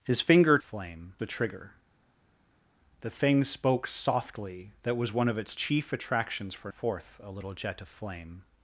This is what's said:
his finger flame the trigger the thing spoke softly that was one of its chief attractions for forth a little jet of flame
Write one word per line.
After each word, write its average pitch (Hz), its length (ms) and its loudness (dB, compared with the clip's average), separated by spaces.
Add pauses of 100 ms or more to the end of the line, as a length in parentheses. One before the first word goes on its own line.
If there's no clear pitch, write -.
his 123 180 2
finger 165 360 8
flame 87 600 -8
the 113 80 -4
trigger 101 460 -4 (1300)
the 117 120 -6
thing 139 340 4
spoke 131 420 2
softly 104 880 -2 (100)
that 120 140 0
was 117 160 0
one 120 160 4
of 110 100 0
its - 160 -6
chief - 380 0
attractions 113 600 -4
for - 200 -12
forth 98 540 -6
a 101 80 -14
little 95 220 -10
jet 95 280 -6
of 92 60 -14
flame 87 540 -12 (220)